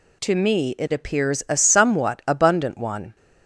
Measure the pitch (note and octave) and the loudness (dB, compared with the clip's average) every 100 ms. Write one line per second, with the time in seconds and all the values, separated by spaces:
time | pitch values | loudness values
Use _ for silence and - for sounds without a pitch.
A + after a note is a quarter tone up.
0 | _ _ - F3+ G3+ G#3 C3 - D3+ D3 | _ _ -2 0 0 0 -2 -4 -6 -6
1 | - D3 C#3 C#3 - D3 - G3 A#3 F#3+ | -4 -2 -2 -2 -4 0 4 4 4 2
2 | A2+ A#2+ - C#3+ E3 F3 C3+ - A2+ G#2 | -2 -4 -4 2 4 2 -4 -6 -8 -8
3 | A#2 _ _ _ | -12 _ _ _